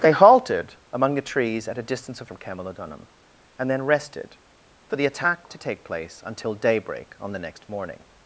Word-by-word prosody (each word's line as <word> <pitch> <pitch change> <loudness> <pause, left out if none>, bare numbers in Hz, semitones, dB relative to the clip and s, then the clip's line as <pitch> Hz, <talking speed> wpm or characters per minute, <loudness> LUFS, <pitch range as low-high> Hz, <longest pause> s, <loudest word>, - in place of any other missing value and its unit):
They 160 - +9
halted 245 - +8 0.2
among 135 +3 +2
the 140 - -1
trees 115 -3 -2
at - - -7
a 120 - -5
distance 130 +1 -7
of 130 - -14
from - - -16
Camalodunum, 95 -1 -12 0.5
and 130 0 -2
then 130 0 0
rested, 150 +1 -1 0.5
for - - -3
the 145 - +1
attack 175 +5 0
to - - -14
take - - -7
place 80 0 -9
until 110 0 -6
daybreak 110 +1 -1
on 100 - -9
the 95 - -7
next 85 - -13
morning. 100 -3 -9
125 Hz, 190 wpm, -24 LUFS, 105-145 Hz, 0.5 s, They